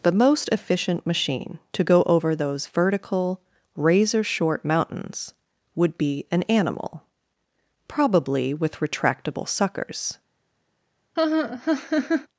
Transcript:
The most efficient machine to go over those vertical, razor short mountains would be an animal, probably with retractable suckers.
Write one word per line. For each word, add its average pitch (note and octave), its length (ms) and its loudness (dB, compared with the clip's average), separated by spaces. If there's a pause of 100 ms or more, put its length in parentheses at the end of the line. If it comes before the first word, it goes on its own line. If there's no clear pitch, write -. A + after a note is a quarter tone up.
The F3 80 6
most B3+ 400 4
efficient F3+ 540 -2
machine - 540 -4 (140)
to F#3 100 -2
go F3 200 6
over D#3+ 320 2
those C#3+ 300 -4
vertical, F#3 760 -2 (360)
razor G3+ 480 4
short - 420 -2
mountains - 680 -4 (400)
would E3 200 0
be C#3+ 360 -4
an F3 120 2
animal, F#3+ 600 -2 (840)
probably C#3 640 0
with D#3 240 -4
retractable - 720 -4
suckers. - 680 -6 (2250)